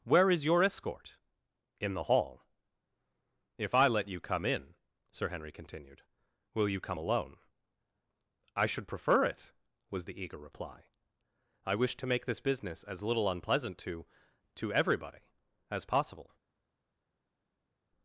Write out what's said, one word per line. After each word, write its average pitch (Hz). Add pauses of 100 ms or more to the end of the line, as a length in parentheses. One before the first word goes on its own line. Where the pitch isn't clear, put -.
"Where 180
is 165
your 170
escort?" - (600)
"In 101
the 87
hall." 78 (1160)
"If 107
I 131
let 107
you 90
come 90
in," 127 (360)
Sir 98
Henry 78
continued, 76 (500)
"will 107
you 98
come 87
alone?" 80 (1160)
"I 107
should 110
prefer 202
it," - (360)
was 90
the 92
eager 87
reply. 73 (760)
"I 95
wish 120
to -
make 127
this 123
business 107
as 95
little 110
unpleasant 101
to 82 (480)
to 104
everybody 107 (400)
as 98
possible." 110 (1700)